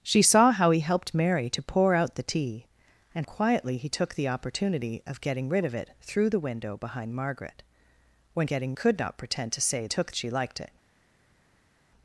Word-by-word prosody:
She 210 -1 +5
saw 225 +6 +10
how 180 -8 +5
he 165 - +4
helped 180 +3 -1
Mary 165 -6 +1
to 135 - -1
pour 190 +6 +3
out 170 0 +1
the 125 - -6
tea, 125 -6 -4 0.5
and 165 -4 -5
quietly 210 - 0
he 150 +5 -8
took 175 +1 -2
the 145 -3 -2
opportunity 125 - -3
of 140 -2 -11
getting 130 -3 -3
rid 185 +4 +1
of 130 -7 -4
it 115 - -7
through 210 +2 0
the 215 - +2
window 115 - -7
behind 120 0 -9
Margaret, 135 +1 -7 0.7
when 165 -2 0
getting 130 -2 -3
could 230 - +1
not - - -5
pretend 115 -2 -5
to 140 - -1
say 115 -3 +2
took 175 +9 -2
she 120 - -3
liked 130 -1 -4
it. - - -14
140 Hz, 190 wpm, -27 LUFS, 125-180 Hz, 0.7 s, saw